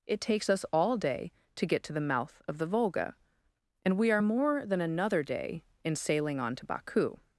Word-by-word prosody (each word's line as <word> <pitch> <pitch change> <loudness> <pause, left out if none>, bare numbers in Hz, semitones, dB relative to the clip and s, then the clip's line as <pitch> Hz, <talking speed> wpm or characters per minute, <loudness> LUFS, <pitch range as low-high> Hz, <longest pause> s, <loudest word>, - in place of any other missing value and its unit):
It 215 - -1
takes 215 -3 0
us 195 -1 +3
all 175 +11 +4
day 195 - -2 0.2
to - - 0
get - - +1
to - - -9
the 155 - -1
mouth 135 -1 -1
of - - -5
the 160 - -1
Volga, 215 +3 0 0.7
and 185 0 +4
we 225 +1 +5
are 210 -1 +5
more 275 +7 +2
than 190 -3 +1
another 170 +1 +1
day 165 +3 -5 0.2
in 160 -1 0
sailing 150 -1 0
on 120 0 -2
to - - -13
Baku. - - -1
185 Hz, 205 wpm, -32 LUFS, 150-215 Hz, 0.7 s, we